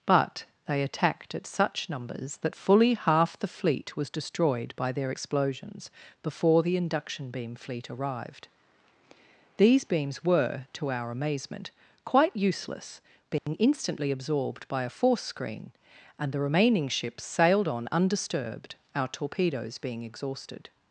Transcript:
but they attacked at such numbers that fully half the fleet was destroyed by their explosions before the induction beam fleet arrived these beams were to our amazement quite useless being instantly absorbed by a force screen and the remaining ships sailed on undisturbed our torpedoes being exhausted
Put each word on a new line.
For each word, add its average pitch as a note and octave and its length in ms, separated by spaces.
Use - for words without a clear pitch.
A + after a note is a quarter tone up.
but - 400
they C#3+ 160
attacked - 520
at - 120
such - 420
numbers C3 480
that - 180
fully A3+ 380
half E3 440
the - 100
fleet - 500
was D3 120
destroyed C3+ 680
by C3 140
their C3 200
explosions - 800
before E3 420
the F3 140
induction D#3 540
beam A#2+ 240
fleet A#2+ 340
arrived B2+ 600
these A#3+ 280
beams C#3+ 380
were C3 500
to C#3 180
our A#2+ 200
amazement C#3 600
quite D4+ 300
useless - 680
being D3+ 240
instantly D#3 560
absorbed C3 580
by C3 140
a B2 60
force B3 340
screen - 480
and C#3+ 140
the C#3 80
remaining D#3+ 480
ships - 340
sailed F3+ 460
on A#2 220
undisturbed E3+ 840
our C3+ 120
torpedoes C#3+ 720
being A#2 240
exhausted - 680